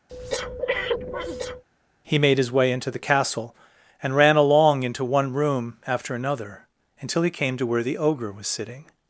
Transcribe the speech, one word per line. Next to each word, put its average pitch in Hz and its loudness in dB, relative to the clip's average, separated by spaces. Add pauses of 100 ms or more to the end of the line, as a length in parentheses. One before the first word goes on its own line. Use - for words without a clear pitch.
(2000)
He 151 2
made 139 6
his 123 0
way 131 4
into 127 -4
the 131 -8
castle 127 0 (440)
and 135 -2
ran 147 8
along 147 6
into 123 -4
one 135 0
room 135 -2 (120)
after 127 -4
another 120 -6 (380)
until 165 -2
he 175 0
came 131 -4
to 131 0
where 117 0
the 127 -4
ogre 143 -2
was 101 -14
sitting. 120 -8 (260)